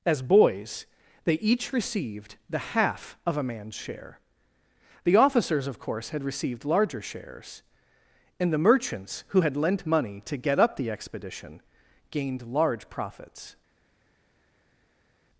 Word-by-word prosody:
As 155 -6 +1
boys, 110 - +4 0.4
they 165 - +4
each 230 +8 +1
received 125 - -4
the - - -4
half - - 0
of 170 -3 0
a 145 - 0
man's 110 -4 -7
share. - - -10 0.8
The 175 - +5
officers, 225 - +5
of 135 -6 -6
course, 110 +3 -6
had 150 -2 -5
received 135 -2 -4
larger 155 - +1
shares; - - -12 0.8
and 180 -1 +1
the 155 +2 +1
merchants 215 - +3
who 190 - +4
had 150 -5 +2
lent 170 +4 0
money 120 -11 0
to 145 - -5
get 140 +2 +1
up 230 - +5
the 130 -4 -3
expedition 110 - -9 0.5
gained 135 -4 -4
large 120 -2 0
profits. - - -10
145 Hz, 135 wpm, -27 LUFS, 120-175 Hz, 0.8 s, The